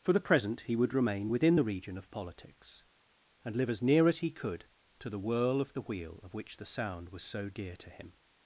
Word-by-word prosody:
For 180 - +4
the 200 - +4
present 120 - +3
he 115 - -2
would 125 +2 +2
remain 105 -5 +1
within 160 +9 +5
the 150 - +6
region 95 -3 -6
of 95 0 -15
politics, 95 -6 -12 0.6
and - - -7
live 130 0 +1
as 115 -1 -2
near 155 +6 +7
as 165 -1 +2
he 165 -1 -2
could 90 - -7 0.3
to - - -8
the 105 -2 -7
whirl 120 +5 +1
of 140 +1 -4
the 135 - -6
wheel 85 -8 -8
of 90 +1 -18
which 110 - -9
the 105 - -13
sound 90 -8 -5
was 95 -3 -10
so 100 -2 -6
dear 95 -3 -10
to - - -15
him. - - -17
115 Hz, 235 wpm, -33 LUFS, 100-135 Hz, 0.6 s, near